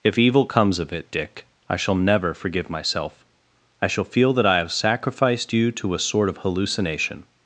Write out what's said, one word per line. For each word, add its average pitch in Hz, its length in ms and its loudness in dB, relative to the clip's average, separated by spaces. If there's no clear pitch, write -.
"If 107 140 2
evil 123 280 4
comes 98 340 2
of 80 120 -6
it, 82 200 -10
Dick, - 340 -8
I 90 80 0
shall 95 180 0
never 92 380 2
forgive 87 360 -6
myself. 78 540 -6
I 98 60 2
shall 98 160 -2
feel 127 300 2
that 123 120 2
I 92 120 4
have 85 140 -2
sacrificed 120 840 -2
you 113 200 2
to 95 200 -4
a 82 60 -4
sort 107 300 0
of - 80 -6
hallucination." 87 880 -4